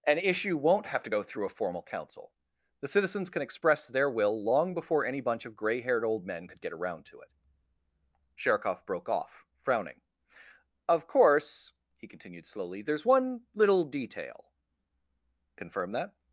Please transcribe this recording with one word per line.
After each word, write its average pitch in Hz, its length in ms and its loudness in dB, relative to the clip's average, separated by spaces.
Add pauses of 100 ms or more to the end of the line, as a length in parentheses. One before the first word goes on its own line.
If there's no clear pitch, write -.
An 147 120 4
issue 185 400 0
won't 156 300 2
have 131 160 -4
to 120 60 -10
go 104 160 0
through 101 220 -6
a 95 100 -6
formal 90 280 -4
Council. - 500 -10 (480)
The 139 60 -8
citizens 190 420 0
can 156 140 -4
express - 440 0
their 131 220 0
will 110 340 2
long 147 300 2
before 160 320 0
any 131 140 -4
bunch 117 260 -2
of 110 120 -14
gray 113 240 0
haired 117 240 0
old 110 200 0
men 90 220 -8
could - 140 -20
get 82 120 -6
around 82 340 -6
to - 140 -20
it." - 80 -20 (1080)
Sherikov 104 480 0
broke 90 240 -6
off, - 360 -4 (120)
frowning. 107 440 -4 (880)
"Of 165 220 2
course," 156 640 4 (240)
he - 100 -18
continued 85 380 -16
slowly, 95 360 -8
"there's 151 240 -4
one 254 480 2
little 202 300 4
detail..." 117 680 -8 (1040)
"Confirm 90 360 -6
that?" 170 260 -6 (140)